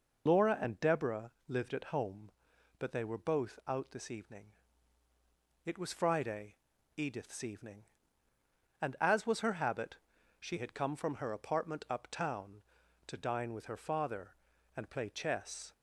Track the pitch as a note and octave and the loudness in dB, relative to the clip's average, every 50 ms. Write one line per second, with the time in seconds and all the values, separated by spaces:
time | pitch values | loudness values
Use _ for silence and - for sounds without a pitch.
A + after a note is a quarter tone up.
0 | _ _ _ _ _ D3+ E3+ F#3+ G#3 G#3+ A3 - - A#2+ G#2+ - - D#3 E3 D#3 | _ _ _ _ _ 8 8 8 8 6 4 2 0 -2 -2 2 4 4 4 4
1 | D#3 B2 A2 G#2+ A2+ A#2 _ _ _ - B2 B2 A#2+ - C3+ B2+ - - - D3 | 2 0 0 -2 -6 -10 _ _ _ -2 0 0 0 0 -4 -4 -4 -2 -2 0
2 | A#2 G2 F#2+ G#2 G#2+ G2+ _ _ _ _ _ _ _ _ _ _ C3 B2 - B2 | 0 -2 -4 -10 -14 -18 _ _ _ _ _ _ _ _ _ _ -6 -2 -2 -2
3 | A2+ G#2+ A2+ G#2+ - D#3+ D#3+ D3 B2 G#2+ - - _ - C3 C3 C3 - - B2 | -2 -2 -4 -2 0 2 2 2 2 0 -6 -12 _ -2 -2 -2 -2 -6 -10 -12
4 | - - A#2+ A2 G2 _ A2+ G2+ G#2 G#2 _ _ _ _ _ _ _ _ _ _ | -8 -8 -10 -10 -10 _ -16 -18 -18 -20 _ _ _ _ _ _ _ _ _ _
5 | _ _ _ _ _ _ _ _ _ _ _ _ _ E3 E3+ F#3+ F3+ - - - | _ _ _ _ _ _ _ _ _ _ _ _ _ -6 -4 -4 -6 -6 0 2
6 | F3+ E3+ E3 D#3+ C3 A2+ G#2+ G#2 G#2 G#2 - _ _ _ _ _ _ _ _ - | 4 4 4 4 2 0 -4 -4 -8 -12 -18 _ _ _ _ _ _ _ _ -2
7 | D3+ C#3+ A#2 A#2 - - - - - A2+ G#2 G2 - A2 G2+ G#2 A2 _ _ _ | -2 -2 -2 -6 -8 -8 -8 -6 -4 -6 -6 -8 -10 -14 -14 -14 -18 _ _ _
8 | _ _ _ _ _ _ _ _ _ _ _ _ _ _ _ _ D#3 D3 B2+ - | _ _ _ _ _ _ _ _ _ _ _ _ _ _ _ _ -2 -2 2 4
9 | - E3+ G#3 A3 - A3+ A3 - - A3+ G3 E3+ D#3 B2 A2 A2+ A2+ - - - | 6 6 6 6 4 0 0 2 2 0 2 2 2 2 2 0 -4 -6 -8 -20
10 | _ _ _ _ _ _ _ _ - - - A2 B2 A2+ - - C#3+ C3+ D3+ - | _ _ _ _ _ _ _ _ -8 -6 -4 -4 -4 -6 -2 -2 -2 -2 0 -2
11 | - D#3+ C#3 - D3 A#2 G#2+ G#2+ - - D#3 D#3+ - E3 D#3 D3 - - D#3+ - | -2 -4 -2 -2 -4 -4 -4 -4 -2 0 2 2 2 0 -6 -6 -2 -4 -4 -4
12 | - - - - E3+ D#3 B2 G2+ G2 G2 G2+ G#2 _ _ _ _ _ _ _ _ | -4 -8 -4 -2 0 0 0 -4 -6 -10 -18 -20 _ _ _ _ _ _ _ _
13 | _ - - - - B2 A#2+ A#2+ A#2+ A#2+ A2+ G#2+ - - A2+ - - - D#3 D#3 | _ -12 -10 -4 -2 0 0 0 0 -2 -4 -6 -6 -6 -8 -6 -2 -2 0 0
14 | D3+ C3 A2+ G2 F2+ - - _ _ _ _ _ _ _ _ C3+ - - - C#3+ | 0 0 -2 -6 -8 -12 -18 _ _ _ _ _ _ _ _ -10 -10 -6 -6 -6
15 | A#2 G#2 _ - - D#3+ C3+ F#2+ - - - - - - _ _ | -6 -4 _ -4 -2 0 0 -2 -2 -10 -12 -12 -12 -14 _ _